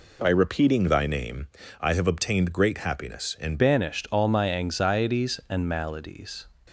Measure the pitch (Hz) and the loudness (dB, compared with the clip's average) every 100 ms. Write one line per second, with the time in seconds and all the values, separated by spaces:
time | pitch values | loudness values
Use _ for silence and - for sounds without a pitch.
0 | - - 90 90 92 - 143 131 90 73 | -20 -2 2 4 2 4 4 4 4 4
1 | 73 73 58 65 69 - - - 78 85 | 2 -2 -4 -8 -12 -14 -20 -4 0 2
2 | 92 82 - 101 87 82 104 - 85 - | 0 0 -2 0 0 2 0 0 -6 -6
3 | 69 53 - - 78 76 131 143 82 - | -10 -10 -10 -8 -6 2 4 4 0 -6
4 | - 104 107 110 101 90 90 - 95 104 | -2 0 2 2 2 0 -2 0 0 2
5 | 117 120 123 - _ 92 87 82 80 78 | 0 -2 -2 -6 _ -2 -2 -2 -4 -8
6 | 78 - 107 - - _ - | -12 -16 -16 -16 -18 _ -20